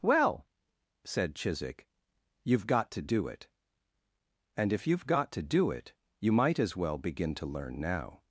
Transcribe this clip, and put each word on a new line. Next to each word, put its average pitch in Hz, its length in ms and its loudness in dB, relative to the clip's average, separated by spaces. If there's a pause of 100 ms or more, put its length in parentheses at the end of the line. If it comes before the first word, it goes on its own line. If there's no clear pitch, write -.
"Well," 262 440 4 (580)
said 85 320 -2
Chiswick, 71 520 -6 (560)
"you've 120 240 2
got 117 240 2
to 95 100 -6
do 98 260 0
it, - 200 -12 (1080)
and 104 160 2
if 104 120 -2
you've 175 220 0
got 143 260 0
to 95 80 -4
do 143 300 2
it 60 220 -10 (260)
you 107 120 2
might 131 280 4
as 104 160 0
well 80 220 -2
begin 80 380 -4
to - 100 -8
learn 71 340 -8
now." 78 400 -4 (120)